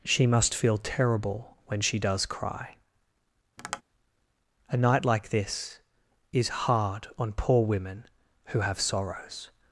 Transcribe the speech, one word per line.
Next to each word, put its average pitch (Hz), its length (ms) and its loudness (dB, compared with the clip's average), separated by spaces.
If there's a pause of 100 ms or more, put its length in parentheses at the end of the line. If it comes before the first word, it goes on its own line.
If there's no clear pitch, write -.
She - 220 4
must 120 300 4
feel 110 240 2
terrible 113 760 -2 (100)
when 107 140 -4
she 107 180 -2
does 98 260 0
cry. - 520 -8 (1900)
A 135 60 0
night 123 280 4
like 110 260 0
this - 500 -4 (520)
is - 320 0
hard 104 440 0 (100)
on 110 140 -2
poor 120 340 4
women 98 400 -2 (400)
who - 140 -2
have 98 200 -2
sorrows. - 680 -6 (220)